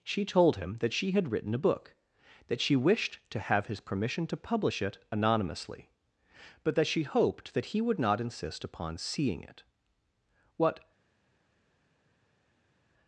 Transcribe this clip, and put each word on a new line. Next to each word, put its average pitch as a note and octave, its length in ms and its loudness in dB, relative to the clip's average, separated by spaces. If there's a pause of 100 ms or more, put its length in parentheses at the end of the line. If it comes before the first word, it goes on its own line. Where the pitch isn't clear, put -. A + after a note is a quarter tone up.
She - 220 -2
told F3 320 6
him F#2+ 200 -6
that A#2 160 0
she F#3+ 180 -2
had F3+ 200 0
written G#2 220 -2
a B2 80 -2
book, - 340 0 (520)
that - 140 -2
she - 140 4
wished D3 440 2 (100)
to - 100 -6
have G2+ 280 2
his G#2 120 -6
permission A#2 480 -2
to D#3+ 100 -6
publish G3+ 440 -2
it G2 160 -4 (140)
anonymously, G#2+ 800 -2 (720)
but D#3 120 0
that D#3 120 2
she D#3+ 160 0
hoped C#3 500 0
that B2 120 0
he G#3 160 -2
would A3+ 180 0
not G#2+ 220 2
insist A2+ 420 -6
upon E2 340 -6
seeing A2+ 460 -4
it. - 200 -20 (920)
What D#3+ 280 0 (2250)